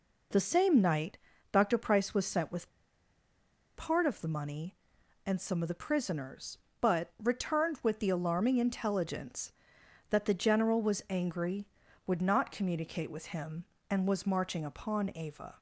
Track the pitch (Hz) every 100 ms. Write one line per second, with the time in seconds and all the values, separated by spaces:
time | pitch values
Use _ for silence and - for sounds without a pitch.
0 | _ _ _ 196 - 339 381 285 185 156
1 | 160 - _ _ _ 196 202 226 - 202
2 | 196 202 - 175 156 175 - _ _ _
3 | _ _ _ _ _ _ _ - - 330
4 | 330 - 160 156 147 147 170 _ _ _
5 | _ _ - 190 - 170 165 170 - 302
6 | - 156 131 143 - - _ _ 233 170
7 | 170 - 220 247 - 302 330 302 226 214
8 | 196 180 170 170 233 254 240 - 214 202
9 | 170 131 - - - _ _ _ - -
10 | _ 214 208 190 220 214 226 226 214 202
11 | - 185 180 175 175 196 202 _ _ _
12 | - 175 185 214 - - 190 165 160 -
13 | 160 151 - 165 151 160 - _ _ 196
14 | 185 196 202 190 185 170 151 - - 214
15 | 202 - 156 143 - -